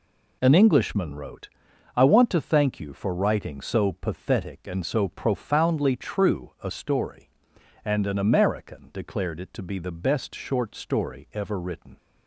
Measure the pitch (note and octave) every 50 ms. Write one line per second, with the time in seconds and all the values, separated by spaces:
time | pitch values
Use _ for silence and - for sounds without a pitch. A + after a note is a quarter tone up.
0 | _ _ _ _ _ _ _ _ B2+ C3 C#3+ F3+ G#3+ A3 E3+ C3 G#2 - - G2+
1 | F2 D2+ C#2 D2 C#2+ C2 - - - - _ _ _ _ _ _ _ _ _ B2+
2 | C3 C#3 F3 A#3 B3+ - - E3 - _ - D3 D3 C3+ - - D#2 C#2+ C#2+ -
3 | - G2 F2+ F2 F#2+ G#2 A2 G#2 - E2+ C#2+ C#2 - - - A2 G#2 G2 F2 _
4 | - A2+ F#2+ _ _ - C3 A2 F2+ E2+ C#2 _ _ G2 F#2 F#2+ E2+ - - A2+
5 | G2+ F2+ _ - - A#2 G2+ - - - C#3+ D#3 E3 E3+ E3 D3 D3 C#3 B2+ -
6 | - - - - F#3+ E3+ G2+ C2+ B1+ - _ _ - F#2+ - - - - C#3+ C3
7 | G2+ - - - - _ _ _ _ _ _ - _ _ _ _ _ G#2+ G#2+ G#2
8 | G2 G2+ G2 G2+ G2 G#2 C3 F#3 G#3+ - D#2 C2 - - - C2+ C#2+ C#2 - F#2+
9 | F2 - - A2 F#2+ F2 D#2+ E2 F#2 _ - - F#2+ F2 G2+ F#2+ E2 F#2 F2 E2
10 | E2+ C3 D3 C#3 - - - - - - C3+ B2 A#2+ G#2 - - - _ C3+ A2+
11 | F2+ C2+ - C2+ C2+ _ - A2 G2+ F2+ G#2+ F#2+ F2 F2+ F2 - _ C3 C3 _
12 | _ _ _ _ _